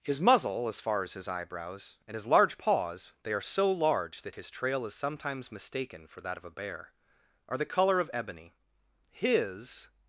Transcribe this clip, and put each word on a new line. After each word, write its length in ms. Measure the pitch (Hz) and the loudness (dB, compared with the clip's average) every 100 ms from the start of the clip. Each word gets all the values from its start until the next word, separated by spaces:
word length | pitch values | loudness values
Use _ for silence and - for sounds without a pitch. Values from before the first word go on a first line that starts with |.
His 180 | - 139 | -2 4
muzzle, 460 | 196 254 117 98 120 | 6 6 4 -2 -2
as 140 | - | -2
far 220 | - 104 | 0 0
as 100 | 92 | -2
his 140 | 95 92 | -6 -6
eyebrows, 680 | 90 87 87 85 98 - - - | -6 -6 -8 -8 -10 -14 -18 -10
and 80 | |
his 120 | 107 104 | -8 4
large 320 | 165 196 - | 6 6 2
paws 580 | - 156 87 87 - _ | 2 2 2 -6 -12 _
(they 100 | 110 | -2
are 80 | 104 | -2
so 280 | - - 196 | 0 2 4
large 520 | 185 156 113 85 - | 4 4 2 -2 -8
that 140 | 101 95 | -10 -10
his 140 | 90 | -12
trail 360 | - 127 135 113 | -4 -2 0 -4
is 100 | - | -4
sometimes 560 | 143 151 143 135 120 | -4 -4 -6 -6 -8
mistaken 560 | 104 - 135 131 82 80 | -10 -8 -6 -6 -10 -14
for 140 | - | -10
that 160 | 92 90 | -8 -8
of 80 | 87 | -10
a 60 | |
bear) 420 | 78 101 85 85 _ _ _ _ _ - | -8 -8 -8 -12 _ _ _ _ _ -8
are 80 | 127 | -4
the 80 | 147 | 0
colour 340 | - 190 185 | 4 4 4
of 100 | 156 | 0
ebony. 400 | 120 104 85 85 _ _ _ _ _ _ | -4 -6 -12 -16 _ _ _ _ _ _
His 800 | - 254 220 104 95 123 - - _ | -2 2 2 2 -6 -10 -12 -12 _